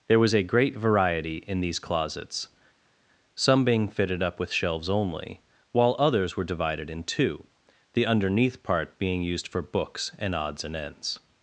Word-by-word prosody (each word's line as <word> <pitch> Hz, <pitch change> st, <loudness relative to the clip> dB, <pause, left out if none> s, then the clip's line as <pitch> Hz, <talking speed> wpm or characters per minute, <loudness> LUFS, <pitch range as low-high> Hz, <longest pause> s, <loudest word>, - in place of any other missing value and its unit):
There 115 Hz, -, +7 dB
was 115 Hz, -1 st, +5 dB
a 105 Hz, -3 st, +5 dB
great 120 Hz, +9 st, +3 dB
variety 90 Hz, -7 st, +2 dB
in 95 Hz, -2 st, -2 dB
these 85 Hz, -1 st, -1 dB
closets, 80 Hz, -3 st, -4 dB, 0.9 s
some 130 Hz, -1 st, +5 dB
being 110 Hz, -4 st, +3 dB
fitted 95 Hz, -3 st, -1 dB
up 90 Hz, -1 st, -2 dB
with 90 Hz, -, -4 dB
shelves 80 Hz, 0 st, 0 dB
only, 100 Hz, -5 st, -3 dB, 0.3 s
while 120 Hz, +1 st, +4 dB
others 120 Hz, -, +2 dB
were 95 Hz, -, -1 dB
divided 80 Hz, -3 st, -3 dB
in 80 Hz, +1 st, -8 dB
two, -, -, -1 dB, 0.5 s
the 120 Hz, -1 st, +2 dB
underneath 115 Hz, +4 st, +2 dB
part 85 Hz, -6 st, -2 dB
being 90 Hz, -2 st, -1 dB
used 85 Hz, -1 st, -3 dB
for -, -, -3 dB
books -, -, -4 dB
and 100 Hz, -4 st, -3 dB
odds 75 Hz, -1 st, -4 dB
and 80 Hz, +1 st, -7 dB
ends. 75 Hz, -2 st, -5 dB
95 Hz, 170 wpm, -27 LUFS, 85-110 Hz, 0.9 s, There